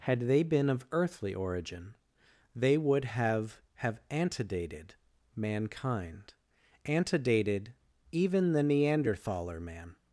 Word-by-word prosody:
Had 125 -2 +1
they 135 +5 +5
been 155 -4 +2
of 130 -1 -1
earthly 165 - -1
origin 90 +1 -6 0.6
they 130 +4 +4
would 140 -3 +2
have 110 -2 -1
have 115 -2 -4
antedated 100 - -4 0.4
Mankind 105 - -5 0.5
antedated 120 - +1 0.4
even 185 0 +3
the 145 -1 +3
Neanderthaler 145 - +1
man. 85 +1 -13
120 Hz, 100 wpm, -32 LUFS, 100-145 Hz, 0.6 s, they